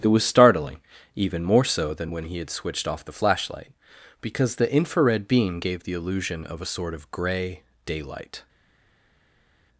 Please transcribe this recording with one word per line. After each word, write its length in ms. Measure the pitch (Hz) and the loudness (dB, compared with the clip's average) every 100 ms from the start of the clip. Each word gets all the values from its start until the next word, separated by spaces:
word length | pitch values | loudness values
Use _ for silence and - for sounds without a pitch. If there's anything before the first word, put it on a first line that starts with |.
It 40 | 110 | 4
was 160 | 107 | 2
startling, 540 | - - 123 85 69 - _ - _ | 4 8 8 8 -4 -12 _ -20 _
even 280 | - 98 85 | -4 -4 -2
more 220 | 87 113 | 2 4
so 280 | 131 - 76 | 4 -2 -4
than 180 | 78 85 | -4 -6
when 160 | 82 82 | -6 -8
he 120 | 87 | -8
had 120 | 80 | -8
switched 380 | - 87 - - | -8 -8 -6 -6
off 160 | 80 | -6
the 80 | - | -10
flashlight, 600 | - 104 90 - - - _ _ - - _ | -2 0 0 -2 -12 -14 _ _ -20 -20 _
because 340 | 110 - 127 - | -8 -2 -2 2
the 160 | 120 | 2
infrared 560 | 139 170 180 135 110 98 | 2 2 2 4 2 2
beam 320 | 127 98 87 | 2 2 -2
gave 280 | 92 90 | -4 -6
the 80 | - | -6
illusion 520 | 87 87 95 87 82 | -6 -2 -4 -4 -6
of 160 | 80 82 | -8 -10
a 60 | 90 | -8
sort 260 | - 85 | -6 -6
of 180 | 80 - | -8 -10
gray 520 | - 90 92 92 90 _ _ - | -6 -2 -2 -4 -10 _ _ -8
daylight. 560 | 80 69 - - - _ _ _ _ _ _ _ _ _ _ _ _ _ | -8 -8 -12 -14 -18 _ _ _ _ _ _ _ _ _ _ _ _ _